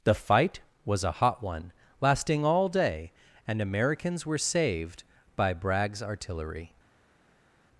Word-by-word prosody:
The - - +6
fight - - +3 0.2
was 100 -2 -1
a - - +1
hot 125 -1 +1
one, 85 -2 -8 0.3
lasting 150 +3 +3
all 180 +5 +4
day, 85 - 0 0.4
and 110 0 -2
Americans 150 - -1
were 155 -1 -1
saved 90 - 0 0.3
by 95 -2 +2
Bragg's 95 +3 -2
artillery. 85 -5 -8
105 Hz, 125 wpm, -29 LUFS, -, 0.4 s, The